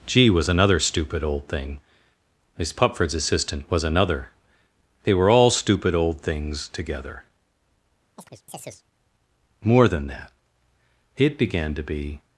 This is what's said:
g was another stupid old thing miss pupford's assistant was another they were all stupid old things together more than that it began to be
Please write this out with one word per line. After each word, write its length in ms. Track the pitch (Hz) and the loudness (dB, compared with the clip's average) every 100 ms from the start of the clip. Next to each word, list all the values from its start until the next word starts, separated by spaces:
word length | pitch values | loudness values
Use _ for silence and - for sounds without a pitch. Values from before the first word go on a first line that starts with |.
g 240 | - 123 123 | 0 4 6
was 200 | 87 78 | 4 2
another 300 | 87 98 85 | 4 4 4
stupid 440 | - - 76 80 | 0 -4 -4 -4
old 240 | 76 71 - | -4 -4 -6
thing 320 | 73 69 69 _ _ _ _ _ _ _ - | -8 -8 -12 _ _ _ _ _ _ _ -8
miss 160 | - | -8
pupford's 400 | - 120 - 85 | 0 0 0 -4
assistant 560 | 80 - 80 - 71 - | -2 -2 -2 -2 -8 -4
was 140 | 85 | -2
another 460 | 80 82 95 73 - _ _ _ _ _ _ _ | 0 0 0 -2 -6 _ _ _ _ _ _ _
they 100 | - | -2
were 160 | 92 95 | 2 4
all 200 | 123 123 | 6 4
stupid 460 | - - 95 95 | 2 0 0 0
old 260 | 85 82 80 | 0 0 -2
things 460 | - 76 76 73 - | -6 -6 -6 -8 -10
together 580 | - 80 69 67 - _ _ _ _ _ _ _ _ _ - - 123 - 143 - - _ _ _ _ _ _ _ _ | -12 -10 -10 -12 -18 _ _ _ _ _ _ _ _ _ -20 -20 -20 -18 -16 -16 -20 _ _ _ _ _ _ _ _
more 260 | 107 123 117 | 4 6 6
than 200 | 85 69 | 2 -6
that 240 | - - _ _ _ _ _ _ _ _ - | -12 -18 _ _ _ _ _ _ _ _ 0
it 220 | 143 147 | 0 2
began 360 | 107 90 78 | -2 0 -2
to 80 | 73 | -6
be 380 | 78 76 73 73 _ | -6 -8 -8 -12 _